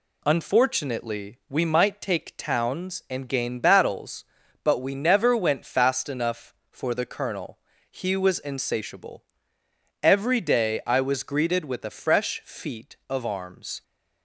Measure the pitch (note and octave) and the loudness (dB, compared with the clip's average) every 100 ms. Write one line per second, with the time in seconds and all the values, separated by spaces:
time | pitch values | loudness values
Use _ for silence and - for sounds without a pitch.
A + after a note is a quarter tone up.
0 | _ _ D3+ E3 - G#3 B3+ - C#3+ A2+ | _ _ 0 0 4 4 4 0 -2 -4
1 | A2+ G#2+ G2+ - _ C#3+ E3+ D#3+ G3+ F#3+ | -4 -6 -8 -14 _ -2 2 4 2 0
2 | - E3+ - - - B2+ A#2 D3+ F#3 - | -2 -2 -2 -12 -2 0 0 -2 -8 -10
3 | _ C3 B2 B2+ A#2+ B2 E3 G3 C3 F#2+ | _ -6 -2 -2 -2 0 4 6 4 -2
4 | A#2 - - _ _ _ D3+ C3 C3+ C#3 | -8 -14 -16 _ _ _ 0 0 -2 -2
5 | D#3 G3 A#3 A#3+ F3 C#3 - - B2+ C3 | 2 4 4 2 2 -2 -2 2 2 2
6 | - B2+ A#2 A#2 - _ _ - B2+ A#2+ | -6 -2 -2 -4 -12 _ _ -6 -4 -2
7 | A#2+ - C3 G2+ F#2 - _ _ _ - | -4 -4 -4 -4 -8 -16 _ _ _ -6
8 | F#3 F#3+ F#3+ F3+ D3 C3+ - A2+ - F#2 | -2 2 2 0 -6 -6 -2 -4 -4 -12
9 | - - _ _ _ _ _ _ _ _ | -12 -14 _ _ _ _ _ _ _ _
10 | D#3+ G3+ A3 B3 D3+ B2 A2 A2 - C3 | 4 4 2 -2 2 2 2 0 2 0
11 | C3+ C3+ - C#3+ D#3+ F3+ D#3 B2 G#2+ - | 2 -2 -2 -2 0 0 -2 -6 -6 -6
12 | - F3 - - - - D#3 A2+ A#2+ - | 2 2 2 -10 -12 -10 -8 -10 -12 -20
13 | _ C3+ A#2 G2 F2+ G#2 G2+ - _ _ | _ -4 -2 -4 -6 -12 -12 -12 _ _
14 | _ _ | _ _